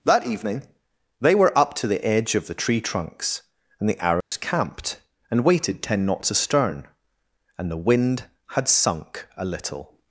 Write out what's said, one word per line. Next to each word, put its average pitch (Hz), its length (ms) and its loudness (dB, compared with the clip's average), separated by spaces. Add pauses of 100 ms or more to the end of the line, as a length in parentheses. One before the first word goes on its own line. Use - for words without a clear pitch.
That 214 220 4
evening 139 380 -4 (560)
they 156 160 6
were 190 200 4
up 143 200 4
to - 120 -2
the 101 180 0
edge 110 280 2
of 104 140 0
the 85 80 -8
tree 117 260 0
trunks - 640 -6 (360)
and 104 80 0
the - 160 -2
Arabs 87 320 0
camped - 640 -6 (300)
and 120 160 0
waited 165 380 2
ten 98 220 -2
knots - 260 -2
astern 104 560 0 (720)
and 87 120 -4
the 82 80 -4
wind 123 460 2 (280)
had 131 160 0
sunk - 600 -2 (100)
a 92 80 -6
little. 80 500 -8 (160)